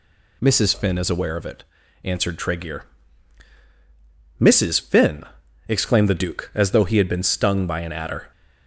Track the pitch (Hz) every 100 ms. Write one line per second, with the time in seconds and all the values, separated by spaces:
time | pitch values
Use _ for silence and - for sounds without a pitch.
0 | _ _ _ _ 135 131 104 - 101 90
1 | 90 87 80 82 73 67 - _ _ _
2 | - 90 - 85 - 87 85 71 - _
3 | _ _ _ - - - _ _ _ -
4 | - _ _ _ 110 - 92 - - 214
5 | 170 73 - - _ _ - 110 - 117
6 | 104 87 90 - - 110 98 113 95 107
7 | 92 90 90 - 107 98 90 82 85 80
8 | 80 - - _ _ _